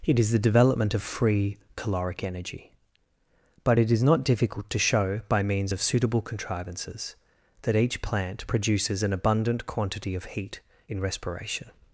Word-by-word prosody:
It 155 -6 +3
is 115 -2 +4
the 115 - +4
development 115 -1 +4
of 105 - -1
free 100 -2 0 0.2
caloric 90 -4 -4
energy. 90 -6 -8 0.9
But 120 -1 +5
it 115 0 +4
is 115 0 +4
not 155 +5 +5
difficult 105 -5 0
to - - -1
show 100 0 +2
by 105 - +3
means 100 -1 -1
of 95 +1 -3
suitable 120 0 +3
contrivances 90 -5 -7 0.5
that 110 - +1
each 120 +3 +1
plant 100 -1 -4
produces 105 -2 +1
an 100 -2 +1
abundant 110 +5 +1
quantity 105 -2 -4
of 90 0 -6
heat 100 0 -8 0.3
in - - -5
respiration. 95 0 -5
105 Hz, 155 wpm, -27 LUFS, 95-115 Hz, 0.9 s, But